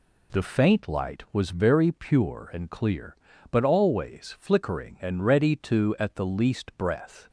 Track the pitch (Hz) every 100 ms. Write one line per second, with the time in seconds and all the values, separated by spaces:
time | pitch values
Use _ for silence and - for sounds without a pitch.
0 | _ _ _ 98 - - 147 214 - 73
1 | 67 69 - 107 90 87 107 151 165 -
2 | - 143 90 58 - 87 85 - 110 82
3 | 71 _ _ - - 120 131 175 202 107
4 | 65 60 - - - 190 - 80 - -
5 | 92 90 104 143 156 151 - 113 104 110
6 | 104 - 95 95 123 - - - 90 76
7 | - - -